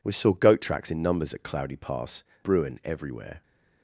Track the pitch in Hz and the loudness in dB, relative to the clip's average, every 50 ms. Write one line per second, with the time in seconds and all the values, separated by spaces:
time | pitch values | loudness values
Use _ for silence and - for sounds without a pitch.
0 | _ 104 101 - - 110 92 - - 110 107 - - - 78 - - - 82 80 | _ -2 -2 4 4 4 4 8 8 6 6 6 2 -4 -4 -4 -4 -4 -4 0
1 | 82 87 90 87 80 69 - - _ - - 73 69 67 67 - - - 69 60 | 0 0 0 0 -2 -6 -8 -10 _ -8 -6 -6 -6 -6 -10 -12 -8 -8 -6 -6
2 | 60 - - - _ _ _ _ _ 98 95 90 73 67 62 - _ - 82 76 | -6 -8 -10 -10 _ _ _ _ _ 2 2 2 2 -2 -6 -10 _ -8 -8 -6
3 | 80 69 62 57 50 - - - _ _ _ _ _ _ _ _ | -6 -10 -10 -10 -12 -14 -16 -16 _ _ _ _ _ _ _ _